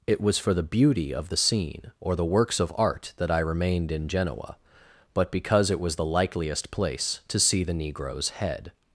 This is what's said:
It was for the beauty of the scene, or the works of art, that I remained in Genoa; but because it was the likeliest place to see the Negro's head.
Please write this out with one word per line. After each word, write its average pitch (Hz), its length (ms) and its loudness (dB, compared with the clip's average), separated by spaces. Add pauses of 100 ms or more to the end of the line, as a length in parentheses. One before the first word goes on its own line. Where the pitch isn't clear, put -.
It 107 120 2
was 104 180 2
for - 160 2
the 85 100 2
beauty 90 500 2
of 76 160 -6
the 82 100 -2
scene, - 640 -2
or 90 160 0
the 87 80 0
works 101 360 2
of 101 160 2
art, - 420 0
that 85 120 0
I 82 100 4
remained 85 520 0
in 78 160 -4
Genoa; 87 480 -4 (560)
but 92 200 2
because 101 380 2
it 85 100 0
was 85 160 -2
the 82 100 -2
likeliest 80 680 -2
place - 580 -4
to 107 120 -2
see 92 240 2
the 85 100 -2
Negro's 71 560 -6
head. 78 420 -6 (220)